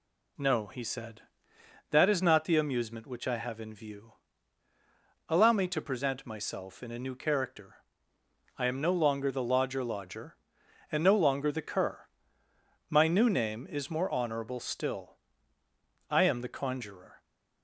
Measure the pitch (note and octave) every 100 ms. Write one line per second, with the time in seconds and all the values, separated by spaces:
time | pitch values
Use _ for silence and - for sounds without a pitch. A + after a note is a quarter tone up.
0 | _ _ _ - C#3 A#2+ G#2 C3+ A#2 -
1 | A2+ A2+ _ _ _ _ - - _ D3+
2 | F#3 F#3+ F3 D#3+ E3+ D#3 D3+ B2 A2+ A2+
3 | B2 A#2+ C#3 A#2 A#2 A2 A2 G#2+ G#2+ G#2
4 | A2 _ _ _ _ _ _ _ _ _
5 | _ _ - E3 A3 A3 F#3 D#3 C3 B2
6 | C3+ C3 B2 G#2+ - G#2 F#2+ - A#2 A#2+
7 | C3 B2+ D#3 C#3+ C3 - G2 - _ _
8 | _ _ _ _ _ - B2+ C3 D#3 F3+
9 | D3+ C#3 C3+ C3 B2 B2+ C3 C3+ A#2+ G#2
10 | F#2 A2 D3+ _ _ _ _ _ _ D3+
11 | F3 G#3 D#3 C#3 D3 D3 - - C3 -
12 | - _ _ _ _ _ _ _ _ D3+
13 | D#3+ F3+ A#3+ D#3 A2 A2 E3+ D3+ C3+ D#3+
14 | F#3 C#3+ A#2 A2+ A2+ B2+ - - D3 G#2
15 | F#2 _ _ _ _ _ _ _ _ _
16 | _ D3+ F3+ A#2+ B2 - C3+ B2+ G#2 F#2+
17 | G2 - _ _ _ _